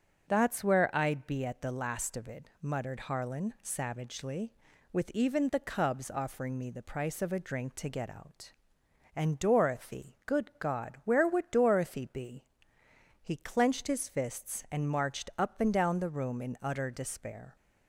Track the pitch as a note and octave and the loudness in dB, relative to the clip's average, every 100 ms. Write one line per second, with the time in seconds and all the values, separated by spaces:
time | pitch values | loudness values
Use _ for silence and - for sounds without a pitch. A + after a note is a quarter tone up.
0 | _ _ _ G3+ A#3+ - G3+ F#3+ F3 D3+ | _ _ _ 4 4 2 4 6 6 4
1 | D3+ D3 - C#3 B2+ A#2+ C3 B2+ B2 A#2 | 2 0 -2 -2 -2 -4 -4 -2 -4 -4
2 | - B2 A2+ A#2 D3 _ C#3+ C#3+ C3 C3 | -4 -6 -10 -14 -16 _ -4 -2 -4 -8
3 | - C3 B2 C3+ G#3 - - - B2+ A#2+ | -4 -2 -2 -4 -6 -6 -8 -4 -4 -6
4 | B2 - C3+ D3 A3+ _ _ _ _ F3+ | -8 -8 -6 -4 -6 _ _ _ _ -2
5 | - G#3+ B3+ C#4+ C#4 C4+ - - D3+ C3 | 0 0 2 4 2 0 -2 0 2 0
6 | C3 C#3 C3+ - C3 C3 B2+ A#2+ - D3 | -4 -4 -4 -4 -4 -4 -6 -8 -8 -4
7 | D3+ - F#3 F#3 - C3 C3 - D3 C3+ | -2 -2 -2 -2 -2 -4 -4 -6 -6 -4
8 | A2+ G#2 - _ - _ _ _ _ _ | -6 -8 -18 _ -20 _ _ _ _ _
9 | _ - D#3 C#3+ F#3+ A#3+ D3+ B2 - C3 | _ -2 0 2 4 6 6 2 -8 -12
10 | C#3+ _ - D4 A3+ _ D3+ B2+ A#2 C3 | -14 _ 0 0 0 _ -2 -2 -6 -8
11 | - B3 E4 F4 - A#3 A#3+ G3 E3+ - | 2 4 6 2 2 4 6 6 2 -4
12 | B2 C#3 B2 B2+ _ _ _ _ _ _ | -6 -8 -10 -12 _ _ _ _ _ _
13 | _ _ - D#3+ - A#3+ B3 C4 - C4+ | _ _ -6 -6 -2 4 4 4 -2 -2
14 | - - A#2+ - - - - D3 D3 D3 | -2 -2 -2 -6 -10 -10 -4 -2 0 2
15 | C#3 - - - G3 - A3 G3+ F3 F3 | 0 -2 -8 -2 -2 2 2 4 4 2
16 | F3+ D3 B2+ A#2+ B2 - C#3 C#3 C3 B2 | -2 -2 -2 -2 -6 -4 -4 -2 -4 -4
17 | B2+ - A#2+ A2 B2+ - _ _ | -8 -8 -10 -12 -16 -20 _ _